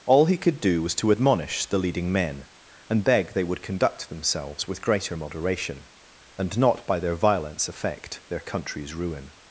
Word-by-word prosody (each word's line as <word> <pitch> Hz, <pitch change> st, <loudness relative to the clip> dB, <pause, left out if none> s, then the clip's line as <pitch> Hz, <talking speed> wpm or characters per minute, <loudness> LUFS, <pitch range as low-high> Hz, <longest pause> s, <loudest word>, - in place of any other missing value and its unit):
All 135 Hz, +4 st, +8 dB
he 185 Hz, +2 st, +3 dB
could 170 Hz, -5 st, +1 dB
do 90 Hz, -5 st, +2 dB
was 85 Hz, +1 st, -1 dB
to 110 Hz, -, +3 dB
admonish 130 Hz, +6 st, +3 dB
the 100 Hz, -, 0 dB
leading 90 Hz, -1 st, -1 dB
men, 80 Hz, -8 st, -1 dB, 0.4 s
and 110 Hz, -2 st, +2 dB
beg -, -, +3 dB
they 95 Hz, -, +1 dB
would 90 Hz, +1 st, -4 dB
conduct 95 Hz, -1 st, -1 dB
themselves 75 Hz, -2 st, -2 dB
with -, -, -7 dB
greater 90 Hz, -, 0 dB
moderation, 80 Hz, +4 st, -4 dB, 0.5 s
and 95 Hz, +2 st, -3 dB
not 125 Hz, -1 st, +4 dB
by -, -, 0 dB
their 85 Hz, -1 st, -1 dB
violence 85 Hz, -5 st, +2 dB
effect -, -, -7 dB
their -, -, -4 dB
country's 75 Hz, +1 st, -7 dB
ruin. 80 Hz, -5 st, -7 dB
90 Hz, 175 wpm, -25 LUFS, 80-105 Hz, 0.5 s, All